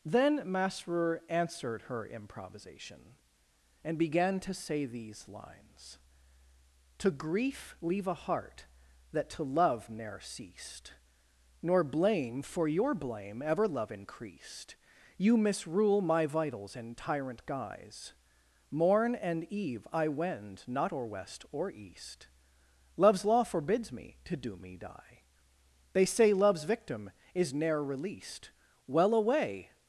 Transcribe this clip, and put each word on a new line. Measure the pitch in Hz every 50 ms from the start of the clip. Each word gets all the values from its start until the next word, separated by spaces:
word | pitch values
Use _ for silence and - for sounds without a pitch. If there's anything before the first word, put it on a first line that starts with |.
| _
Then | 156 170 240 269 294 302 285
Masrur | - 185 185 185 190 190 - - - - 170 170 170 165 165 - - -
answered | 165 170 170 165 - - - 123 113 110 -
her | - 127 117 104
improvisation | 101 117 113 104 101 - 117 95 92 92 104 - 92 73 - - - 87 65 60 95 127 _ _ _ _ _ _ _ _ _ _ _ _ _ -
and | 151 165
began | 151 165 156 147 170 175 190 190 190
to | - 190 185
say | - - - 156 151 143
these | 120 117 120 113 107 104 - -
lines, | - 98 104 - - - 104 - - - - - - - - _ _ _ - _ _ - _ - - - _ _ _ _ _ _ _ _ -
"To | - 196
grief | 147 135 156 156 170 214 254 269 262 - - - - -
leave | - 170 180 202 185
a | 190 170
heart | - - - 170 123 - - - - - - - - - - - - - -
that | - 151 147 -
to | - - 156
love | 135 131 160 180 160 123 113 98 -
ne'er | 113 110 113 107 98 92
ceased; | - - - - 104 87 90 - - - - - - - - - _ _ _ _ _ _ _ _ _ _ _ _
Nor | - 165 180 185 165
blame, | 135 123 151 180 208 226 175 131 117 120 139
for | 139 - - 185 165
your | 156 151 175 233 285 285
blame | 165 143 127 113 104 98 101 104 117
ever | 143 156 156 185 220
love | 208 147 123 107 104
increased: | 110 98 98 - - - 123 101 80 67 - - - - - - - _ _ _ - - - - _
You | - 180 214 240
misrule | 226 214 208 196 - - 170 160 202 214 208 202 208
my | 190 160 160 165 160
vitals | 147 147 160 160 147 120 101 101 98 -
in | 131 113 117 120
tyrant | - - - 151 143 135 131 120 - -
guise; | - 143 135 113 98 - - - 107 - - - - - _ _ _ _ _ _ _ _ _ _ _
Morn | - 151 165 180 202 214 226 240 247
and | - - 175 170 160 170 -
Eve | 202 208 202 143 123 107 92 -
I | - 165 156
wend | 156 143 139 170 185 165 107 104 104 95 - -
not | - 123 139 156 190 175
or | 139 123
West | 110 104 95 90 - - - - -
or | - 143 175 196
East; | - 107 104 90 - - - - - _ - - _ _ _ _ _ _ _ _ _ _ _ _ _
Love's | - 180 208 208 180 -
law | 202 220 240 226
forbids | - - 170 147 151 208 247 220 -
me | 131 101 - - - - -
to | - 180
do | 143 120 117 95
me | 90 92 92 92
die; | 87 - 87 - - - - - - _ _ _ _ _ _ _ _ _ _ _ _ _ _
They | _ 190 190
say | 185 - - 226 214
Love's | 208 190 202 208 196 160 147
victim | 160 233 240 - - 131 107 104 98 - _ _ - _
is | 180 180 139
ne'er | 127 147 160 165 156 151 147
released: | 139 139 131 156 - 127 92 - - - - - - _ _ _ _ _ _ _
Well | - 131 160 180 208 226
away! | 226 208 220 269 311 233 120 98 95 87 - _ _ _